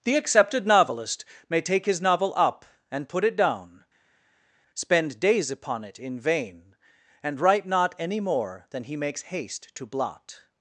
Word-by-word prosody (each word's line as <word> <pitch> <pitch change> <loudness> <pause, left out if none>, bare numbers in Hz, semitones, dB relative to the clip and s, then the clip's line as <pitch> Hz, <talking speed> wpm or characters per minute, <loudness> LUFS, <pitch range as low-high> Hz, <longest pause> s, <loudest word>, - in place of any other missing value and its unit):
The 245 +4 +2
accepted 230 -5 +4
novelist 115 - +4 0.2
may 165 -1 +1
take 190 +3 0
his 195 -4 0
novel 190 +1 +2
up - - +2 0.2
and 135 +1 -7
put 185 +4 -3
it 220 0 +3
down, 90 - -1 0.9
spend 160 -9 +1
days 190 -8 +3
upon 115 -4 -6
it 100 +1 -16
in 130 0 -8
vain, 95 - -3 0.5
and 145 -1 -5
write 190 +2 +4
not 180 -1 +1
any 200 +6 -3
more 95 - -3
than 130 -3 -9
he 150 +2 -8
makes 145 -1 -6
haste - - -8
to - - -10
blot. - - -7
165 Hz, 165 wpm, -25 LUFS, 130-195 Hz, 0.9 s, accepted